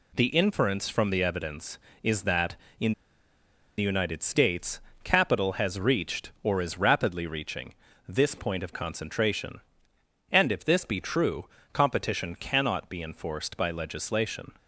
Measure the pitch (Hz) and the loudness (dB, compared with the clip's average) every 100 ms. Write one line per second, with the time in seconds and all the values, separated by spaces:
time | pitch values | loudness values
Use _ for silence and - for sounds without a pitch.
0 | _ - 123 160 202 - 110 98 - - | _ 2 4 4 4 2 2 0 -2 0
1 | 101 95 90 87 80 73 - - - - | 2 4 2 0 -6 -8 -12 -16 -20 -4
2 | 113 107 101 87 85 - - _ 110 107 | -2 0 2 2 0 -4 -20 _ -2 -2
3 | _ _ _ _ _ _ _ - 101 98 | _ _ _ _ _ _ _ -2 0 0
4 | 87 80 - - 117 87 - - - - | 0 -4 -2 2 4 2 -8 -12 -16 -16
5 | - 180 185 107 95 - 101 95 101 123 | 2 2 4 2 2 0 -2 0 0 0
6 | 80 - - - 110 95 87 87 101 147 | -2 -8 -10 -4 0 0 0 2 4 4
7 | 107 85 85 78 78 - 62 - _ _ | 2 -2 -6 -6 -8 -10 -12 -18 _ _
8 | - 92 143 - 117 92 90 - 85 - | -4 0 2 0 -4 -2 -4 -6 -6 -6
9 | 78 - 110 98 - - _ _ _ _ | -6 0 0 0 -8 -12 _ _ _ _
10 | _ _ _ 180 160 98 - 180 - 95 | _ _ _ 2 4 0 2 0 2 -4
11 | - 165 143 71 - - _ - 143 104 | -2 0 0 -2 -10 -20 _ 2 2 2
12 | - - 87 82 - 135 135 90 - 90 | -2 -4 -6 -8 -2 0 2 -2 -4 -8
13 | 80 - 82 78 - - 90 82 78 80 | -8 -6 -6 -6 -8 -2 -2 -2 -6 -6
14 | - 110 110 - - - | -2 0 0 -4 -12 -18